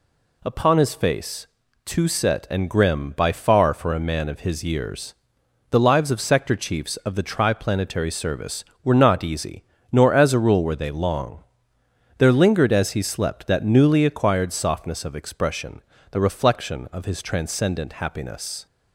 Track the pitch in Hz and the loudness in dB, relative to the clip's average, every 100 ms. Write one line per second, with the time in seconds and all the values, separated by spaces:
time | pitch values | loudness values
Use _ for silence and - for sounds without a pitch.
0 | _ _ _ _ - - 160 160 143 - | _ _ _ _ -10 -2 2 4 2 0
1 | 90 60 - - - _ _ _ - - | -2 -2 -8 -14 -16 _ _ _ -6 -2
2 | 165 - 104 71 - 95 90 107 98 76 | -2 0 -2 -2 -4 -4 0 2 2 2
3 | 71 76 85 - - 107 85 73 85 82 | -6 0 -2 0 2 4 4 0 -4 -2
4 | 82 82 76 73 92 80 85 78 57 50 | -2 -2 -4 -6 -6 -6 -4 -4 -6 -10
5 | - _ _ _ _ _ _ 120 123 143 | -14 _ _ _ _ _ _ 2 4 2
6 | 147 117 - 135 - 117 - 80 71 - | 0 -4 0 0 0 -4 -2 -6 -6 -8
7 | 104 98 85 - 107 110 - 95 92 85 | -6 -6 -6 -2 -2 0 -2 -2 -2 -4
8 | 80 - 85 67 50 - - _ 131 123 | -4 -4 -6 -6 -8 -12 -14 _ 2 6
9 | 131 90 85 78 - 50 _ _ _ 123 | 6 4 -4 -8 -10 -16 _ _ _ 4
10 | 127 139 147 127 113 98 80 76 76 76 | 4 4 4 4 4 2 2 -4 -6 -4
11 | 87 76 62 - _ _ _ _ _ _ | -2 -2 -6 -14 _ _ _ _ _ _
12 | _ _ 131 127 190 202 123 104 95 107 | _ _ 4 6 4 4 2 2 0 -2
13 | 95 - 98 - - 92 107 117 147 151 | -4 -4 -4 -4 -4 -2 4 4 6 4
14 | 151 - 107 95 92 - 90 76 - 80 | 2 0 0 0 -2 -4 -4 -4 -6 -8
15 | 82 73 - - 80 - 62 - _ _ | -8 -10 -14 -4 -4 -4 -12 -16 _ _
16 | _ 101 98 - 127 - - 71 64 92 | _ 0 0 2 0 0 -8 -10 -10 -10
17 | 92 87 - 90 82 - 101 85 71 - | -8 -8 -6 -6 -6 -4 -4 -4 -8 -8
18 | 80 - 64 53 - - - _ _ | -8 -8 -12 -12 -12 -14 -16 _ _